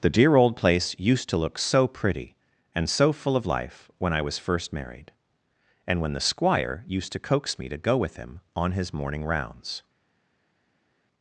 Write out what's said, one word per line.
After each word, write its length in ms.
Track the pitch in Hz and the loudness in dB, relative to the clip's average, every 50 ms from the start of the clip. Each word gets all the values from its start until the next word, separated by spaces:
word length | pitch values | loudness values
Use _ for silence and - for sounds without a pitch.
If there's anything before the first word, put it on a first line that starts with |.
The 80 | - 85 | 2 4
dear 260 | 71 104 131 160 156 | 6 6 6 8 8
old 200 | 131 123 120 107 | 8 6 6 4
place 400 | - - 90 87 90 - - - | 4 4 4 4 4 0 -4 -6
used 320 | - 92 110 131 123 - - | -2 2 2 2 2 0 -2
to 80 | - | -2
look 220 | 85 80 78 _ - | 0 0 -2 _ -6
so 260 | - - - 135 131 | -4 2 4 4 4
pretty 500 | 120 - - - 101 85 69 62 67 _ _ _ _ _ _ _ _ _ | 2 0 0 0 0 0 0 -6 -12 _ _ _ _ _ _ _ _ _
and 160 | 85 82 - | -2 -2 -2
so 240 | - - 143 156 147 | 2 2 2 2 2
full 220 | - - 143 135 | 0 -2 0 0
of 120 | 127 110 | 0 0
life 460 | 90 69 62 64 67 - - - - _ | 0 -2 -2 -2 -8 -12 -20 -20 -20 _
when 160 | _ 98 87 80 | _ -2 0 0
I 80 | 78 | 0
was 160 | 73 73 - | -2 -2 -6
first 340 | - - - 90 82 - - | -6 -2 -2 -2 -2 -2 -6
married, 400 | - 73 65 62 60 64 80 - _ _ _ _ _ _ _ _ _ _ _ _ _ _ _ | -8 -8 -8 -10 -14 -18 -20 -20 _ _ _ _ _ _ _ _ _ _ _ _ _ _ _
and 140 | - 92 85 | -4 -2 -2
when 140 | 80 76 73 | -2 -4 -4
the 80 | 67 | -4
Squire 640 | - - - - 165 185 175 98 64 60 65 85 123 | -4 -6 -4 -2 -2 0 0 0 -2 -6 -8 -10 -10
used 240 | - 92 95 - - | -8 -8 -8 -6 -8
to 80 | - 92 | -12 -12
coax 400 | - - 139 143 147 - - - | -2 -2 -2 -2 -2 -6 -10 -8
me 80 | 67 | -8
to 80 | 64 73 | -10 -10
go 220 | 78 - 113 127 | -6 -2 0 0
with 180 | 131 98 76 - | 0 0 -4 -6
him 240 | - 58 60 65 87 _ _ _ | -12 -14 -14 -16 -18 _ _ _
on 160 | 85 85 90 | -2 -2 -2
his 220 | 92 98 90 - - | -2 -2 -4 -4 -4
morning 320 | 76 71 71 73 76 76 | -4 -4 -4 -4 -4 -4
rounds. 580 | 78 82 78 65 57 - - - - - - _ _ _ _ _ _ _ _ _ _ _ _ _ _ _ _ _ _ _ _ _ _ _ _ _ _ _ _ | -2 -2 -2 -4 -6 -12 -14 -12 -12 -12 -12 _ _ _ _ _ _ _ _ _ _ _ _ _ _ _ _ _ _ _ _ _ _ _ _ _ _ _ _